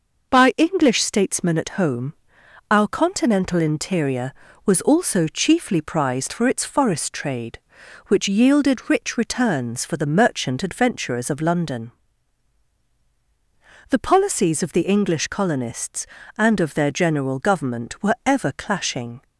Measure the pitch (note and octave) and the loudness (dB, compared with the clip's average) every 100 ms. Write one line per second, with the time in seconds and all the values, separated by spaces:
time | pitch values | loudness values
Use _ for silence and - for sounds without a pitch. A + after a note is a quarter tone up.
0 | _ _ _ B3+ B3+ - E4 F#4+ D4 - | _ _ _ 4 4 4 0 4 2 2
1 | - G#3+ G3 - F3 D#3+ - - E3 A#2+ | -2 0 -2 0 0 -2 -2 -2 0 0
2 | C3 - _ _ - - _ G#3 G#3 - | -6 -10 _ _ -20 -20 _ 0 0 0
3 | E4+ G4 C4+ G3 F#3 F3 D#3+ D3+ - F#3 | 0 2 0 2 0 0 0 0 -2 -2
4 | C#3+ B2+ B2+ - - - - F#3+ - D#4+ | -2 -2 -6 -10 -20 -4 0 2 4 2
5 | - F3 D#3+ - - E4 - E3 - E3 | 2 0 -2 0 2 2 2 -2 0 -2
6 | C3+ B2+ - - A#3+ - - - B3+ D#3+ | 0 -2 -6 -2 0 0 -2 0 0 0
7 | - - D3+ B2+ A#2 - _ - - - | -4 -6 -6 -6 -8 -12 _ -20 -20 -20
8 | _ G3 - G3 B3+ C#4+ C#4 B3+ - - | _ 0 2 4 4 6 2 0 0 -2
9 | - - A3 - B3 C#3+ A#2+ A#2 - D#3 | -2 -4 -4 0 0 0 -2 -6 -6 -4
10 | D3 E3 A#3+ - - B2+ F#3 - B3 - | 0 4 2 0 -4 -4 -6 -2 -2 -2
11 | - A#2+ B2 C#3+ D#3+ F3 D#3 B2 A#2 _ | -6 -4 -4 -2 0 0 -2 -6 -10 _
12 | _ _ _ _ _ _ _ _ _ _ | _ _ _ _ _ _ _ _ _ _
13 | _ _ _ _ _ _ _ - _ C4 | _ _ _ _ _ _ _ -20 _ -2
14 | - F#4+ G4 - F3 D#3 F3 F#3 E3+ G3+ | 4 4 4 0 0 0 0 0 2 2
15 | G3 D#3+ - - F3 C#3 A#2 - - - | 2 -2 -4 -2 -2 -2 -4 -8 -10 -10
16 | - - - - A3 G3+ D#3+ - C#3+ C#3+ | -12 -18 -16 0 0 2 0 0 -2 2
17 | F3 D3 C3+ C3+ G#3 F#3+ C3 A#2+ A2+ - | 0 0 -2 -2 0 0 -2 -6 -10 -4
18 | G3+ - - C#4 C#3+ - - G3 - C3+ | -2 0 0 0 0 -6 -6 -4 -4 -6
19 | A#2+ A#2+ _ | -10 -14 _